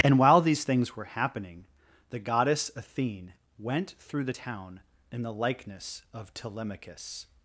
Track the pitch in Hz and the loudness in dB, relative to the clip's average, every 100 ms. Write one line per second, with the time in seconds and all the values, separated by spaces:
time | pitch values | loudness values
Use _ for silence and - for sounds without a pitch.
0 | 143 135 131 170 165 147 - 127 120 - | 6 8 10 8 6 2 2 2 0 -4
1 | 104 113 135 113 92 85 - _ _ _ | -10 -4 -2 -4 -10 -14 -20 _ _ _
2 | _ 123 101 117 131 147 - - - - | _ -8 0 2 4 2 -2 -10 -10 -4
3 | 127 98 90 92 _ - 110 143 190 - | -4 -6 -14 -20 _ -12 -4 -4 -4 -12
4 | - 147 131 127 - 107 92 92 _ _ | -8 -4 -4 -6 -8 -10 -12 -18 _ _
5 | _ 120 117 107 117 127 - 98 - - | _ -8 -8 -2 -2 -2 -10 -14 -14 -16
6 | _ 113 101 - 117 104 110 95 - 87 | _ -16 -14 -12 -10 -6 -8 -8 -14 -16
7 | - - - _ | -14 -14 -16 _